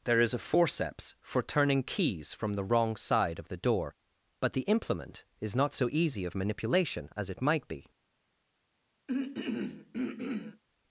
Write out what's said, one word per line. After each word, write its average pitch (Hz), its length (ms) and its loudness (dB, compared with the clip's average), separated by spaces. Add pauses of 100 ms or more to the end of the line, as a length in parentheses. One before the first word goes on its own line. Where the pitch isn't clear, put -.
There 120 160 4
is 117 140 4
a 120 60 -2
forceps - 800 2
for - 220 0
turning 143 400 2
keys 104 500 0
from 104 200 -2
the 101 100 -2
wrong 113 320 2
side 104 420 0
of - 120 -12
the 92 80 -6
door, 90 360 0 (460)
but 127 140 0
the 131 80 0
implement 113 640 -2 (140)
is 107 160 -4
not 135 180 2
so 123 180 2
easy 139 340 0
of 87 80 -4
manipulation 107 840 0
as 101 140 -4
it 95 120 -6
might 147 260 0
be. 73 180 -10 (3000)